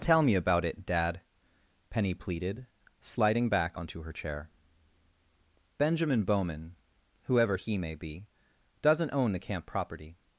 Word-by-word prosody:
"Tell 160 -2 +6
me 130 -7 +5
about 85 -1 +3
it, 90 +4 -4
Dad," 85 0 0 0.7
Penny 100 -5 0
pleaded, 95 +8 -5 0.3
sliding 115 +3 +3
back 95 -4 +1
onto 80 0 -8
her 80 0 -9
chair. 75 -1 -7 1.3
"Benjamin 150 -6 +2
Bowman 85 -4 -1 0.5
whoever 115 -6 +3
he 105 +2 -2
may 80 -4 -4
be 80 +6 -11 0.5
doesn't 155 0 +4
own 130 -6 +2
the 90 - -2
camp - - -6
property." 80 +3 -6
95 Hz, 135 wpm, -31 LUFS, 85-120 Hz, 1.3 s, Tell